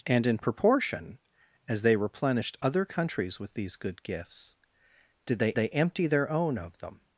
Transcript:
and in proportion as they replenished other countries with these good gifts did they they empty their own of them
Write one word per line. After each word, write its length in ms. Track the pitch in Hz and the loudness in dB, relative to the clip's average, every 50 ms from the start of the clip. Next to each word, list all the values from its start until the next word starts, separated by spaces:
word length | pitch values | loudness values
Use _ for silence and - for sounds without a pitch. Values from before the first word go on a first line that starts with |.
| _ | _
and 200 | - 127 120 117 | 2 2 4 4
in 120 | 123 113 | 2 0
proportion 800 | 110 - 131 113 - - 208 254 285 - - - - 87 - 113 - _ _ _ _ _ _ _ _ _ | 2 0 -2 -2 4 4 4 4 4 2 -2 -6 -8 -10 -14 -16 -18 _ _ _ _ _ _ _ _ _
as 140 | - 113 104 | -2 -2 2
they 140 | 104 117 113 | 4 4 4
replenished 600 | 101 104 101 - - 143 135 127 117 107 - - - | 4 2 -4 -2 -2 0 0 0 0 -2 -4 -6 -2
other 240 | - 135 143 185 190 | -2 0 0 0 -2
countries 540 | - - - 165 160 - - 92 90 - - | -2 -2 -4 -4 -2 -2 -4 -4 -4 -6 -10
with 140 | 101 98 | -12 -10
these 240 | _ - 101 90 - | _ -6 -6 -6 -6
good 260 | - - 98 90 - | -6 -6 -8 -8 -8
gifts 520 | _ - 92 82 95 _ - - - - - _ _ _ _ _ _ _ _ _ _ _ _ _ _ | _ -8 -8 -8 -6 _ -4 -4 -4 -4 -6 _ _ _ _ _ _ _ _ _ _ _ _ _ _
did 140 | - 123 98 | -2 0 2
they 140 | 117 107 - | 2 2 2
they 140 | 117 110 113 | 2 0 0
empty 360 | - 147 160 175 - - 175 | 2 0 0 0 0 -2 0
their 240 | 151 147 143 143 - | 2 2 2 2 0
own 280 | 156 160 175 160 131 101 | 0 -2 0 -2 -2 -4
of 200 | 85 85 - _ | -8 -10 -12 _
them 240 | - 82 - - _ _ _ | -14 -14 -14 -16 _ _ _